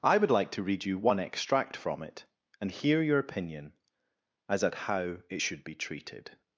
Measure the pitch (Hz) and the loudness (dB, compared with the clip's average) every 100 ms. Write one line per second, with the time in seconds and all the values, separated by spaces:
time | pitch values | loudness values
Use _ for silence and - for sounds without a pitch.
0 | - 202 208 110 95 - 95 95 98 95 | 6 4 6 4 4 -2 -2 0 0 2
1 | 110 98 90 - - 135 120 - 87 71 | 4 4 0 -6 0 0 0 -6 -6 -4
2 | 80 - - _ _ _ 98 - 143 156 | -8 -14 -20 _ _ _ -8 0 2 2
3 | 156 143 139 104 85 78 73 _ _ _ | 4 2 0 -6 -6 -8 -14 _ _ _
4 | _ _ _ _ - 98 95 - - 98 | _ _ _ _ -2 2 2 0 -2 -2
5 | 90 87 _ 92 - 76 78 78 - 76 | -2 -6 _ -6 -4 -6 -12 -10 -8 -10
6 | - - - - _ | -12 -16 -18 -20 _